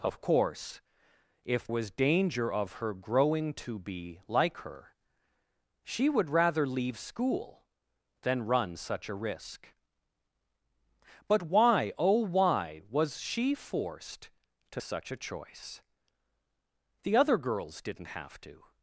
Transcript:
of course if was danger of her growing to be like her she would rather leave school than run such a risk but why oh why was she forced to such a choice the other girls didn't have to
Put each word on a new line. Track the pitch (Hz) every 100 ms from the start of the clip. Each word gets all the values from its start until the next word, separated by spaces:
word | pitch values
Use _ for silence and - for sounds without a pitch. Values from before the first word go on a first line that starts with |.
of | 101 -
course | - 151 92 76 - - _ _ _ _ _ _
if | - 123 -
was | 117 107
danger | - 135 170 190 120 117
of | 98 101
her | - 113
growing | 95 92 123 147 156 156
to | 147 - 107
be | 90 90 87 85 -
like | 117 170 -
her | - 67 - _ _ _ _ _ _ _ _ _
she | - - 285
would | 285 160
rather | 160 170 156 139
leave | 127 123 117
school | - - 262 160 120 - _ _ _ _ _ _
than | 123 127 110
run | 123 95 85
such | - 101 -
a |
risk | 98 110 82 - - - _ _ _ _ _ _ _ _ _ _ _ _ _ - - _
but | 208
why | 160 190 240 190 107 -
oh | 180 220 208
why | 180 190 120 82 78 95
was | 131 156 -
she | - - 262
forced | 285 - 170 90 78 - - - _ _ _ _
to | -
such | - 87 -
a | 131
choice | - 87 - - - - _ _ _ _ _ _ _ _ _ _ _ _
the | 196 220
other | 269 185
girls | 127 107 78 -
didn't | - 85 85
have | 87 73 -
to | - 76 - _